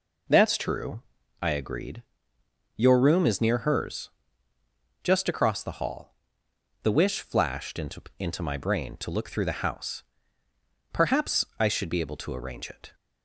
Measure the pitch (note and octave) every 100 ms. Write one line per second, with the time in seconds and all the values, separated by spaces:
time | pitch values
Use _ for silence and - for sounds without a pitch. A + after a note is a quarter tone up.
0 | _ _ _ D3+ A3 - - B1 A#1 A#2
1 | _ _ _ _ E2 D2 C2+ B1 A1 A2
2 | - _ _ _ _ _ _ - B2 B2+
3 | C3+ F3 D#3 G2 A2+ A#2+ D3 A#2 G#1 -
4 | - _ _ _ _ _ _ _ _ _
5 | - F#3 - - B2 G#2 - - B1+ -
6 | - _ _ _ _ _ _ _ A2+ A2
7 | G3 - - A2+ D2+ C2+ - - C#2+ -
8 | - _ F2+ - D#2+ C#2+ F#2+ G2 B1 A1
9 | - F2 - - F2 - E2 G#1 - -
10 | _ _ _ _ _ _ _ _ _ -
11 | E3 - - - - _ A2 - E2+ F2
12 | D2+ D2 - B1+ B1+ A#1+ - - - _
13 | _ _